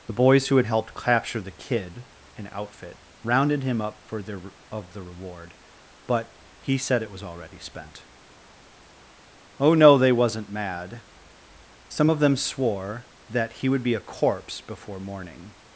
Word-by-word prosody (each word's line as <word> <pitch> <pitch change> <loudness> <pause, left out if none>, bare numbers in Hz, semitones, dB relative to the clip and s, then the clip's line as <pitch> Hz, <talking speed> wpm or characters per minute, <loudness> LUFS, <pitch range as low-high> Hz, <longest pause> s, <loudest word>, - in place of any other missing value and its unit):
The 115 - -7
boys 130 +3 +5
who 135 - +4
had 125 -2 +4
helped 110 -1 -2
capture 120 -1 0
the 95 0 -12
"Kid" 115 0 -7 0.3
and 100 -2 -12
outfit 105 +1 -12 0.2
rounded 135 +4 +2
him 125 -4 -2
up 105 0 -7
for 110 -2 -8
their 100 -2 -11 0.3
of 105 -5 -11
the 100 -2 -12
reward, 90 -1 -15 0.5
but - - -2 0.3
he 135 - -1
said 130 -3 0
it 110 - -10
was 95 0 -14
already 85 -3 -14
spent. - - -15 1.5
Oh 150 +4 +5
no, 150 -3 +10
they 130 -1 +5
wasn't 110 -4 0
mad! 100 +1 -7 0.9
Some 150 +1 +2
of 160 -1 +1
them 145 -2 +4
swore 110 -3 -3 0.2
that 115 0 -2
he 130 - -3
would 135 -1 0
be 120 -1 +1
a 110 - -5
corpse - - -3
before 100 -2 -13
morning. 95 -3 -13
110 Hz, 160 wpm, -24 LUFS, 100-130 Hz, 1.5 s, no